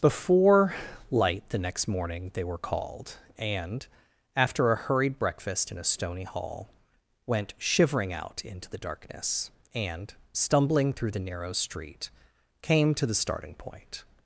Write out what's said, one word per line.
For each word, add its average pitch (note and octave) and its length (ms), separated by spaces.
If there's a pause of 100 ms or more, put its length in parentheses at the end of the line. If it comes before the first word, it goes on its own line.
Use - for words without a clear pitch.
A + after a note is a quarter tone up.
Before F#3 720 (380)
light G2 380
the G#2+ 100
next F2+ 280
morning F2+ 460
they F#2+ 100
were F2 140
called, - 600 (200)
and, G#2 480 (500)
after B2+ 360
a A2+ 40
hurried C3+ 440
breakfast - 520
in G2 60
a F2 60
stony F2+ 400
hall, F2 460 (580)
went A2 320
shivering C3 520
out - 320
into F2+ 240
the - 120
darkness, - 720 (240)
and, F#2+ 360 (220)
stumbling C#3+ 580
through A#2 200
the G#2 80
narrow F2+ 340
street, - 560 (540)
came D#3 320
to D3 100
the A2+ 100
starting - 380
point. - 500 (220)